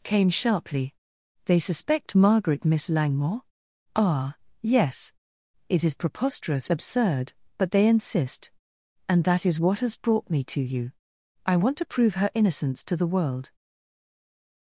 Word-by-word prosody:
came 200 -3 +2
sharply. 165 - 0 0.5
"They 175 -1 +4
suspect 195 - -1
Margaret 195 -6 +4
Miss 160 +1 +2
Langmore." 155 - -1 0.5
"Ah!" 150 -10 0 0.3
"Yes. 220 - +1 0.6
It 170 -2 +1
is 160 -4 +1
preposterous 165 - -2
absurd, 170 - 0 0.2
but 190 -3 -1
they 200 +2 +4
insist. 215 - +1 0.6
And 175 -3 +2
that 180 0 +1
is 165 -3 +1
what 190 +4 +2
has 240 -3 -1
brought 220 -1 -1
me 150 -5 -1
to 140 +2 -2
you. 125 -1 -5 0.5
I 185 -1 +2
want 250 - +1
to 345 - -1
prove 230 -6 +1
her 200 +1 +1
innocence 160 - 0
to 180 - -2
the 175 - 0
world. 150 -8 -3
180 Hz, 140 wpm, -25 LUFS, 150-215 Hz, 0.6 s, They